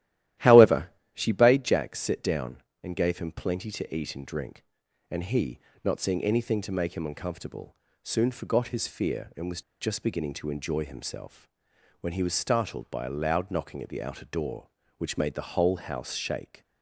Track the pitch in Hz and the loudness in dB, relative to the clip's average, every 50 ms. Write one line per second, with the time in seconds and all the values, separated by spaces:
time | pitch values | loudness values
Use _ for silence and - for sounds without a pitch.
0 | _ _ _ _ _ _ _ _ - 127 120 120 113 101 73 67 80 - _ _ | _ _ _ _ _ _ _ _ 8 12 12 12 12 12 8 -2 -2 -8 _ _
1 | _ _ _ - - 117 101 - 117 120 131 139 131 - 98 78 62 - - - | _ _ _ -4 -2 -2 4 6 6 6 6 4 2 2 2 2 2 -4 -10 -8
2 | - - - - - 95 82 73 64 62 64 - _ _ _ _ - 92 87 - | -4 -4 -4 -2 -2 -2 -2 -2 -4 -6 -10 -14 _ _ _ _ -10 -8 -4 0
3 | 85 87 87 - 87 82 - - - 95 90 92 - 110 - - - - 78 80 | 0 0 0 -2 -6 -8 -8 -6 -4 -4 -4 -4 -6 -10 -8 -8 -8 -6 -4 -6
4 | 76 - - 69 69 - 80 76 67 50 50 - _ _ _ _ _ _ _ _ | -6 -6 -8 -12 -10 -6 -6 -6 -6 -8 -12 -20 _ _ _ _ _ _ _ _
5 | _ _ - 87 90 92 120 123 80 64 58 - _ _ _ - - 98 - - | _ _ -6 -6 -4 -2 -2 -2 -2 -2 -6 -12 _ _ _ -4 -2 -2 -2 0
6 | - 101 92 90 - 104 110 120 113 - 117 104 98 - 95 92 87 87 - 90 | -2 -2 -2 0 0 0 0 0 0 0 -4 -4 -2 -4 -2 -2 -2 -2 -4 -6
7 | 80 76 73 - - 90 85 - - - 53 50 50 - _ _ _ _ _ _ | -6 -6 -8 -6 -8 -8 -8 -8 -12 -12 -12 -12 -14 -16 _ _ _ _ _ _
8 | _ - - 113 117 127 120 - 113 87 117 117 120 - - 113 - - - - | _ -4 0 0 0 0 0 -6 -6 0 0 0 0 0 -6 -6 -6 -8 -6 -4
9 | 101 80 62 55 50 - - - 85 90 87 87 _ _ _ _ - 117 104 - | -2 -2 -2 -4 -8 -12 -10 -8 -6 -6 -6 -8 _ _ _ _ -4 -4 -4 -2
10 | - 113 87 85 78 73 69 - - 73 73 73 - - 78 78 76 71 67 60 | -4 -4 -4 -2 -6 -4 -6 -6 -6 -6 -6 -4 -4 -4 -2 -2 -4 -6 -8 -10
11 | - - - 50 50 50 - - - _ _ _ _ _ _ _ _ _ _ _ | -10 -10 -10 -10 -14 -16 -18 -20 -20 _ _ _ _ _ _ _ _ _ _ _
12 | - 87 85 95 92 90 - - - - 123 117 110 - - 62 57 _ - 58 | -8 -6 -2 0 -2 0 -2 -2 0 0 0 0 0 -4 -8 -10 -10 _ -8 -6
13 | 62 65 69 73 78 78 80 90 90 98 95 82 - - - 73 57 - - 55 | -6 -6 -4 -4 -2 0 0 -2 -2 -2 -4 -6 -6 -6 -12 -12 -10 -8 -8 -8
14 | 55 67 - - 64 - - 85 78 65 58 53 - _ _ _ _ _ _ _ | -8 -8 -10 -12 -14 -6 -6 -4 -4 -4 -6 -10 -14 _ _ _ _ _ _ _
15 | 85 - - - 76 73 69 - 71 - - 92 87 90 95 87 - - 71 64 | -8 -6 -2 -2 -2 -2 -2 -6 -10 -4 0 2 2 2 2 -2 -6 -8 -8 -8
16 | - - - - - - 71 50 50 _ - - _ _ _ _ | -8 -10 -10 -10 -6 -6 -6 -6 -6 _ -20 -20 _ _ _ _